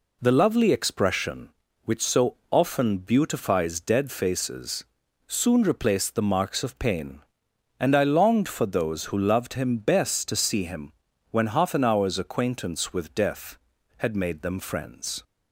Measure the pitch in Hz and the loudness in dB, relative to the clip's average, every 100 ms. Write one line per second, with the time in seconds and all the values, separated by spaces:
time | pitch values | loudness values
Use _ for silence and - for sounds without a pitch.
0 | _ _ 123 131 208 226 226 127 - - | _ _ 4 6 4 4 4 2 0 2
1 | 95 - - 65 62 _ _ _ - 110 | 0 2 -6 -8 -16 _ _ _ -4 -4
2 | - 135 123 _ _ 143 175 - 117 95 | 2 2 2 _ _ 2 2 0 0 0
3 | 92 123 160 147 - 95 85 85 - 113 | 2 2 2 -4 0 0 0 -4 0 0
4 | 143 - 92 90 - 64 60 - - _ | 0 -4 -2 -2 -6 -8 -10 -10 -12 _
5 | _ _ _ - 240 240 196 131 117 98 | _ _ _ -2 2 4 2 2 0 0
6 | - - 104 95 98 - - - 123 87 | 0 -2 0 0 0 -4 -8 -4 -2 -2
7 | 71 69 _ _ _ _ _ _ 127 143 | -6 -14 _ _ _ _ _ _ 2 4
8 | 143 151 208 226 185 - 107 92 80 80 | 4 4 4 2 -2 -2 0 0 -2 -4
9 | - 101 98 113 123 127 127 120 104 185 | -4 0 2 2 0 -4 -2 -2 2 0
10 | - - - 107 - 110 87 85 71 _ | 0 -4 -4 -4 -2 -2 -4 -8 -12 _
11 | _ _ _ 113 110 123 175 156 123 107 | _ _ _ -2 0 0 0 2 2 2
12 | 98 90 90 - 123 123 92 80 - 92 | 2 -2 -4 -4 -4 -4 -6 -6 -4 -6
13 | 78 - 98 71 - - _ _ _ _ | -6 -2 -2 -2 -16 -20 _ _ _ _
14 | 123 104 87 80 90 92 - 87 62 64 | -4 -2 -4 -4 -6 -6 -6 -8 -8 -12
15 | - - _ _ _ | -10 -10 _ _ _